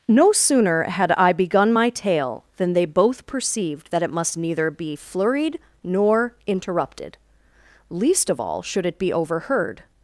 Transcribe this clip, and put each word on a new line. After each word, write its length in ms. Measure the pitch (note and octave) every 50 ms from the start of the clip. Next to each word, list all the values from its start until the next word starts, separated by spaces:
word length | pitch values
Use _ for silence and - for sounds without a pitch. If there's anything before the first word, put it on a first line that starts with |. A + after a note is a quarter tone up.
| _
No 240 | - G#3+ B3+ E4 G4+
sooner 520 | G#4 - - - C#4+ B3+ A3 F3+ E3 D#3+ -
had 280 | - F#3 F#3 F#3+ E3
I 200 | - - F#3 F3+ F3+
begun 400 | D#3+ F#3 E3+ - F#3+ G3+ A3
my 180 | A#3 A3+ A3+ A#3+
tale 560 | A#3 - - G3+ F3 D3+ C#3 B2+ A2 - _ _ _
than 160 | - F#3+ F3+ F3
they 120 | F3 F3
both 400 | D#3+ D3+ F3+ G3 A#3+ B3+ - _
perceived 680 | - - C4 - - - A3+ F#3+ D#3+ D3 D3 _ -
that 120 | - E3+ E3+
it 60 | -
must 280 | - E3 E3 - -
neither 340 | E3 E3 E3 E3 D#3+ D#3+ D#3+
be 240 | D3+ - E3+ D#3 D3
flurried 640 | - - - - F#3 G3 A3+ C4 C#4+ D#4 D#4+ D#4 - _ _ _ _ -
nor 500 | F3 F3+ F#3+ G#3 G#3 G#3+ A3+ A#3 A#3+ _ _ _
interrupted, 720 | - G3 F#3 - - F3 E3+ C#3 - - - - - - _ _ _ _ _ _ _ _ _ _ _ _ _ _ _
least 400 | - E3+ G#3+ D4+ F#4+ - - -
of 100 | E3+ B2
all 220 | A2 E2+ D#2 F#2
should 240 | - - - G3+ F3
it 120 | F3+ D#3+
be 160 | _ F#3+ F3 -
overheard. 680 | E3+ E3 D3+ E3+ E3 - - C#4 A3+ E3+ G2+ G2+ - - _ _ _